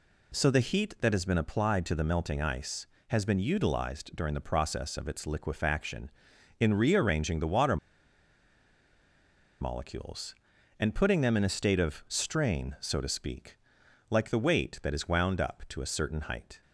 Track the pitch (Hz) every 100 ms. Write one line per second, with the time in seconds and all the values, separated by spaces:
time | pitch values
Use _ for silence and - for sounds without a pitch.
0 | _ _ _ - 143 127 120 190 214 -
1 | 113 101 90 90 78 - 107 98 85 78
2 | 78 85 85 73 76 64 - - - _
3 | _ 113 101 95 104 202 117 64 64 69
4 | - - 78 73 - 80 76 - 65 -
5 | 69 - 78 78 - 76 76 76 - 58
6 | 60 - - - - _ 110 101 123 202
7 | 113 78 78 80 80 104 147 87 _ _
8 | _ _ _ _ _ _ _ _ _ _
9 | _ _ _ _ _ _ 64 62 - 57
10 | - - - - _ _ _ _ 107 -
11 | 196 185 127 110 98 - 107 92 80 -
12 | - - - 156 139 73 65 71 - 73
13 | 65 - 71 60 - - _ _ _ _
14 | _ 110 - 113 131 143 65 - 73 73
15 | - 87 90 90 71 - - - 67 -
16 | 78 78 - 58 - - _